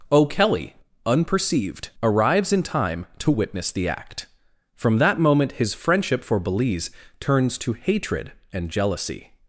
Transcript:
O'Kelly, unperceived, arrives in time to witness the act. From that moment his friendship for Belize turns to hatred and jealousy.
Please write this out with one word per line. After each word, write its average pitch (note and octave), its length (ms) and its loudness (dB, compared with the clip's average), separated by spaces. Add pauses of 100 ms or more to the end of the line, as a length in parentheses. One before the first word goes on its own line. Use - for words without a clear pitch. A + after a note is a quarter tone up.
O'Kelly, D3 640 2 (300)
unperceived, C#3 840 0 (120)
arrives A#2 520 2
in F#3+ 100 0
time F2+ 420 -2 (140)
to - 120 2
witness G2+ 420 -2
the F2+ 160 -2
act. - 400 -8 (480)
From A2 220 2
that E3 220 2
moment D3 340 4
his A2 200 -2
friendship F3 500 0
for G#2+ 160 0
Belize F#2+ 500 -2 (300)
turns C3 400 0
to A#2+ 140 -4
hatred - 580 -4 (220)
and F2 160 -4
jealousy. F#2+ 680 -4 (140)